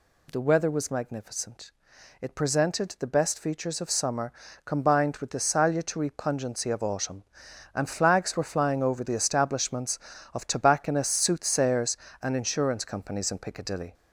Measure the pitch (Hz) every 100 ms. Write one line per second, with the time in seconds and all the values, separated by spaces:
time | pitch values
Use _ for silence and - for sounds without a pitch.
0 | _ _ - 127 135 160 160 151 - 131
1 | 120 113 - - - 120 - _ _ -
2 | - _ - - 147 147 165 - 196 -
3 | 127 147 156 - 156 156 170 156 170 -
4 | 135 117 117 - - - - 147 139 147
5 | 147 - 135 135 - 156 160 165 - 160
6 | 147 - 151 143 127 117 120 113 107 98
7 | - 95 _ - - - - 139 143 -
8 | 160 185 180 - 156 156 143 135 131 127
9 | 123 113 - 143 139 135 - 123 127 -
10 | - - - 117 - 127 139 143 - 143
11 | 135 - - 170 - - 131 123 117 -
12 | - - 131 131 117 - 139 113 - 101
13 | - 101 95 98 - - 101 95 87 _
14 | _